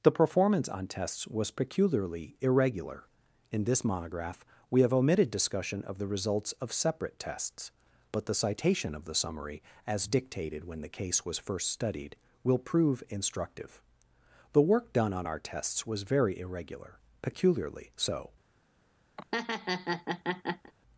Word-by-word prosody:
The 155 - +10
performance 180 +6 +5
on 95 -1 -6
tests - - -4
was 110 -1 -2
peculiarly 110 - 0
irregular. 130 -1 +2 0.5
In 105 -2 -1
this 125 0 +3
monograph 85 -5 -4 0.3
we 125 +1 +8
have 125 -1 +5
omitted 155 +10 +6
discussion 100 0 0
of 100 0 -9
the 100 - -3
results 105 +1 -1
of 130 -4 -8
separate 160 0 0
tests, - - -5 0.4
but - - -2
the - - -1
citation 155 - +1
of 75 +1 -12
the 80 - -9
summary 75 -2 -1 0.2
as 105 -1 0
dictated 105 - -2
when 85 -2 -10
the 75 - -9
case 95 -3 0
was - - -2
first - - -1
studied 70 0 -4 0.3
will 130 0 +5
prove 145 0 +2
instructive: 100 -1 -4 0.7
The 145 - +10
work 225 +9 +3
done 110 -5 +3
on 90 -2 -4
our 80 -2 -4
tests - - -2
was 110 -3 -4
very 115 -3 +3
irregular, 90 -3 -10 0.2
peculiarly 185 -1 0
so. - - -1
105 Hz, 135 wpm, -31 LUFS, 90-130 Hz, 0.7 s, The